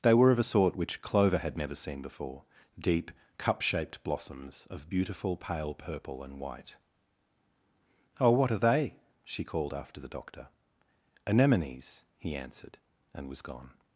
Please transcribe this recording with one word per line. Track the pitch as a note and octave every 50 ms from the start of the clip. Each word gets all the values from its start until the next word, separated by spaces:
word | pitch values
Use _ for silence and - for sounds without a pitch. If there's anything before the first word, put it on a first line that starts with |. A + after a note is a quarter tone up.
They | - A#2 A2+
were | A#2 B2+ C3
of | B2+ A2+
a |
sort | A2+ - - G#2+ F#2+ F2+ -
which | F2+ F2 - - -
Clover | - - - G2+ G2+ G2 F2 E2+
had | - D#2+ C#2+
never | D2+ D2 C2+ D2
seen | - - D#2 C#2+ C#2+
before, | C2+ C#2 - - D2 C2 C2 C#2 _ _ _ _ _ _ _
deep | F#2 - F2+ E2+ E2 E2 - - _ _ _ _
cup | - - - G#2 -
shaped | - - - E2+ D#2+ - - - _
blossoms | D#2+ D2+ D2 - - C#2 C2 C2+ C2+ - - - _
of | - E2 D2 E2
beautiful | F#2+ F#2 F#2+ G#2 G2 - - G2 F2+
pale | - - - F2 D#2 D#2 D2+ D2
purple | - - F2 D#2+ - - - C2+ C2
and | C2+ C#2 C#2 C#2
white. | C#2 C#2 B1 B1+ - - - _ _ _ _ _ _ _ _ _ _ _ _ _ _ _ _ _ _ _ _ _ _ _ _ _ _ _ _ -
"Oh, | C3 A#2+
what | A#2+ C3 C3+ B2+
are | A#2 F#2+
they?" | A#2 A#2 B2 D3+ D3 - - _ _ _ _ _ _
she | - - - D#2+
called | - - E2 D2+ C#2+
after | C#2+ C#2 C2 - - D2
the | C2+ C2
doctor. | C#2 C2+ - - - - B1+ - _ _ _ _ _ _ _ _ _ _ _ _ _ _ _
"Anemones," | - G#2 A#2 C3+ C#3+ B2 F#2 D#2 C2+ B1+ B1+ - - - - _ _ _ _
he | - E2+ D2
answered, | C2+ C2 C2 - - - - - _ _ _ _ _ _ _
and | - D2+ C#2 C2+
was | C2+ -
gone. | - D2+ C2 B1 C2 C2 _ _ _ _ _